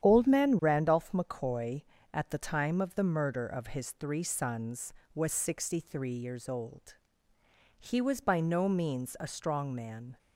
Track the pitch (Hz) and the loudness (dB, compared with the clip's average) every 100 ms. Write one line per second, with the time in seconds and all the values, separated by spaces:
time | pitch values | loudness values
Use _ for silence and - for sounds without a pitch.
0 | 202 226 247 269 285 233 156 147 160 160 | 8 8 8 6 6 4 4 4 4 2
1 | - 185 170 - 131 120 117 139 _ _ | 2 -4 -4 -4 -4 -2 -4 -6 _ _
2 | _ - - 147 - 156 147 175 185 - | _ -6 -4 -6 -4 -2 0 0 -2 0
3 | 196 156 143 123 120 131 117 139 120 - | 0 2 0 -2 -4 -6 -6 -8 -8 -8
4 | 147 147 175 - 127 117 113 120 - - | -4 -4 -4 -4 -4 -4 -6 -8 -12 -16
5 | _ 151 156 - - 160 - 170 - 147 | _ -4 -2 0 -4 -4 -4 -4 -4 -6
6 | 131 120 123 123 - 127 117 123 - - | -4 -4 -6 -8 -6 -6 -6 -14 -20 -20
7 | _ _ _ _ _ _ _ _ - 240 | _ _ _ _ _ _ _ _ -4 0
8 | 254 262 - 175 165 170 196 185 160 127 | 0 0 2 2 2 2 2 2 0 -2
9 | 127 - 151 - 165 147 143 123 113 110 | -6 -8 -10 -6 -2 -2 -2 -6 -8 -12
10 | 120 127 _ | -14 -18 _